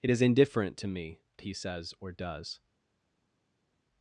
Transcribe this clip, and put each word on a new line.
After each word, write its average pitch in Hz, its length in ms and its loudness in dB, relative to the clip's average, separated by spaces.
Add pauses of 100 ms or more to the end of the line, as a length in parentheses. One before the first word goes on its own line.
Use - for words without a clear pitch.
'It - 80 2
is 123 120 4
indifferent 123 560 4
to - 100 -8
me 85 320 -8 (200)
he 101 120 -8
says 87 480 -8
or 95 100 -10
does. 87 500 -10 (1400)